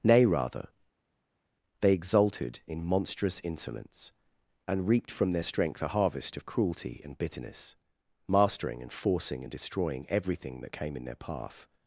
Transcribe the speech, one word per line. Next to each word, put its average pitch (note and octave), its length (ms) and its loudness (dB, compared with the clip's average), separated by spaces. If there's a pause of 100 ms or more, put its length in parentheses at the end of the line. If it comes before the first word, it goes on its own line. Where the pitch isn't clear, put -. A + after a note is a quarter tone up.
Nay A#2+ 220 8
rather, C#2+ 440 0 (1120)
they G2 140 6
exulted F#2 720 2
in E2 180 -4
monstrous F#2+ 580 0
insolence, B1 680 -6 (560)
and F#2+ 200 0
reaped A#2+ 220 2
from F#2 220 0
their E2+ 120 0
strength E2 400 0
a D#2 60 -2
harvest E2 480 0
of - 80 -10
cruelty E2+ 600 -2
and C#2+ 140 -12
bitterness, - 580 -6 (520)
mastering E2+ 540 2
and B1 100 -10
forcing D#2 540 0
and - 80 -10
destroying D2 580 -4
everything E2+ 520 -4
that - 120 -12
came D2+ 240 -6
in B1 80 -8
their B1 140 -10
path. B1+ 500 -10 (200)